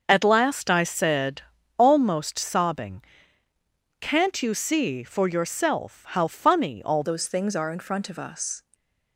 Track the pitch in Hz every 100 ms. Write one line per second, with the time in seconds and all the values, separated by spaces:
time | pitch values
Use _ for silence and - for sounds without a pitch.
0 | - 196 208 220 262 - - 175 170 -
1 | 170 143 135 139 - _ _ - 247 302
2 | 233 160 - - - 196 175 151 104 95
3 | _ - _ _ _ _ _ _ _ _
4 | - 302 381 - 233 214 - 311 214 127
5 | 120 - 190 170 170 - 330 226 - -
6 | - 185 165 - 294 349 185 107 - 151
7 | 147 165 - 185 202 190 156 175 - 196
8 | 196 165 139 160 - - _ _ _ _
9 | _